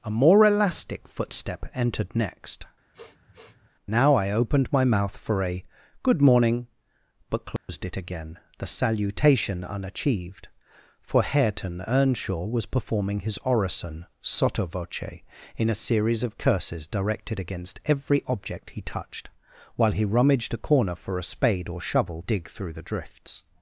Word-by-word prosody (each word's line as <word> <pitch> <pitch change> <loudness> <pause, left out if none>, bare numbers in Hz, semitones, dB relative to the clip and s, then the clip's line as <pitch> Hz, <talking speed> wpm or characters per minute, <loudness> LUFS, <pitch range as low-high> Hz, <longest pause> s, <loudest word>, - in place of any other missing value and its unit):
A 110 - -7
more 155 - +7
elastic 205 -4 +2
footstep - - -2
entered 120 -4 -2
next; 115 -5 -4 1.3
now 135 +6 +5
I 100 -5 +1
opened 125 +6 +1
my 135 -3 +3
mouth 100 -5 +1
for 100 -3 -2
a 90 0 -4 0.4
"good 250 - +3
morning," 120 -3 +5 0.6
but - - -4
closed - - -8
it 90 - -6
again, 85 -3 -8 0.2
the - - -6
salutation 105 -2 +3
unachieved; 95 0 -4 0.5
for - - +2
Hareton 105 -10 -1
Earnshaw 120 -8 +1
was 115 +1 -1
performing 105 -5 -2
his 105 0 -2
orison 90 -9 -1
sotto 95 - +1
voce, 85 0 -7 0.3
in 115 0 0
a 115 - +1
series 110 +1 +3
of 120 -3 -4
curses 80 -2 +1
directed 105 +3 -3
against 90 0 -3
every 145 -1 +2
object 125 -6 -5
he - - -9
touched, - - -8 0.4
while 110 -2 +3
he 110 +1 0
rummaged 120 +4 +3
a 115 - -3
corner 115 -10 +2
for 90 +1 -6
a 90 - -2
spade 90 -3 +1
or 85 0 -7
shovel 85 +1 -1
dig 95 -2 -3
through 90 -5 -8
the 80 +1 -11
drifts. - - -8
105 Hz, 140 wpm, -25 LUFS, 95-125 Hz, 1.3 s, more